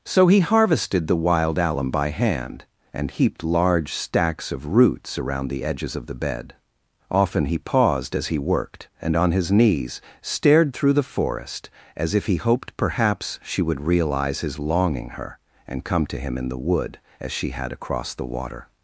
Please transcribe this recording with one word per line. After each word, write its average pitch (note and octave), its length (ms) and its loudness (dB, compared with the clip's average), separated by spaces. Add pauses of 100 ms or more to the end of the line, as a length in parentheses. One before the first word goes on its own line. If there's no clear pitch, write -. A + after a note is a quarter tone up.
So F#3 240 4
he G3 120 8
harvested E3+ 680 2
the F2+ 80 4
wild E2 440 2
alum C#2 320 0
by D2 180 0
hand, D2 560 -4 (280)
and C#2+ 180 -4
heaped - 320 -2
large E2+ 500 2
stacks - 580 -2
of C2+ 140 -6
roots F#2 520 2
around C2+ 320 -4
the C2+ 140 -4
edges D2+ 320 -4
of B1+ 120 -6
the C2+ 80 -8
bed. B1 400 -6 (560)
Often F#2 340 2
he D#2 140 0
paused D#2+ 560 0
as D2 120 -2
he D#2+ 120 0
worked C#2+ 480 -2 (140)
and E2 160 0
on F2 140 4
his F2+ 200 0
knees G2 500 4 (200)
stared D3+ 520 4
through C#3 200 2
the C#3 180 0
forest A#1+ 580 -4 (280)
as E2 160 0
if G2+ 120 2
he F#2 120 2
hoped A#2 400 -2
perhaps G#2 680 -2
she - 180 -4
would D#2 200 0
realize C#2+ 580 0
his C#2+ 180 -6
longing D2+ 540 -2
her, - 280 -12 (300)
and C2 160 -6
come E2 220 0
to - 140 -8
him C2 180 -4
in B1+ 100 -4
the B1+ 100 -6
wood C2+ 420 -2 (200)
as C2 120 -8
she - 180 -6
had B1+ 220 -8
across - 420 -6
the C2+ 120 -6
water. A#1+ 440 -8 (140)